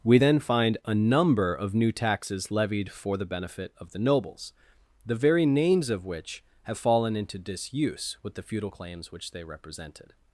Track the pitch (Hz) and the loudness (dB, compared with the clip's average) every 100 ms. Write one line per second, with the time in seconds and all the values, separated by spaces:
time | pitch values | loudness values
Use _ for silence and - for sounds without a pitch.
0 | 113 123 139 151 - 120 113 107 - 107 | 8 8 8 4 2 2 2 0 0 2
1 | 110 139 175 110 90 87 101 107 113 - | 4 4 4 4 2 -2 -2 0 0 0
2 | 113 101 - 95 - 104 107 104 95 - | -2 -2 -4 -8 -4 -2 0 -2 -6 -8
3 | 101 98 92 90 90 - 92 _ 85 107 | -6 -4 -4 -6 -8 -10 -14 _ -14 -2
4 | 123 143 98 - - _ _ _ _ _ | 2 2 0 -14 -18 _ _ _ _ _
5 | 113 113 147 170 156 139 165 185 131 101 | -6 2 4 4 4 4 4 2 2 -4
6 | 92 82 - - _ _ - 110 123 117 | -4 -10 -10 -16 _ _ -10 -2 2 2
7 | 113 107 101 98 90 92 - 135 139 65 | 2 -4 -6 -10 -10 -10 -8 -2 -4 -4
8 | - - 104 - - 107 101 - 87 87 | -12 -10 -12 -12 -8 -6 -6 -10 -12 -12
9 | 82 87 - 87 82 78 76 78 78 - | -14 -14 -14 -14 -14 -14 -14 -14 -16 -16
10 | - _ _ | -20 _ _